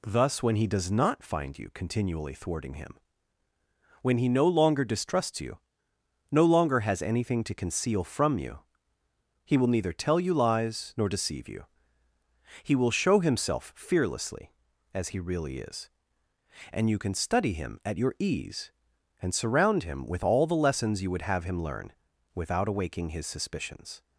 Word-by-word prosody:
Thus 125 +5 +2
when 115 -3 +2
he 110 +1 +2
does 95 -3 -1
not 105 - +2
find 70 0 -6
you - - -12
continually 85 - -4
thwarting - - -8
him, - - -14 1.0
when 125 -1 +3
he 125 +1 +2
no 135 +6 +5
longer 155 -4 +5
distrusts 110 -5 -2
you, - - -11 0.7
no 155 +3 +7
longer 165 -5 +6
has 100 -5 -1
anything 120 +1 -1
to - - -6
conceal 95 +3 -2
from 145 +6 +1
you, - - -9 0.9
he 145 - +4
will 125 -2 +4
neither 110 -8 +1
tell 150 - +2
you 180 +1 +1
lies 115 -5 +1
nor 110 -3 +1
deceive 80 -9 -3
you; - - -13 1.0
he 145 - +3
will 120 -2 +2
show 195 - +6
himself 150 - 0
fearlessly 60 - -2 0.4
as 95 -3 -4
he 95 - -6
really 85 -7 -5
is, - - -10 0.8
and 110 0 +1
you 105 -1 +2
can 100 0 -4
study - - +2
him - - -9
at - - -4
your - - +1
ease, - - -3 0.5
and 90 -1 -4
surround 180 - +3
him 70 -2 -8
with 90 +1 -6
all 160 - +5
the 165 -2 +1
lessons 110 -8 +2
you 95 - -3
would 90 -1 -3
have 90 0 -2
him 90 -2 -4
learn, 75 -6 -8 0.4
without 90 +3 -2
awaking 90 -5 -3
his 80 -1 -7
suspicions. - - -7
110 Hz, 165 wpm, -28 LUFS, 90-130 Hz, 1.0 s, no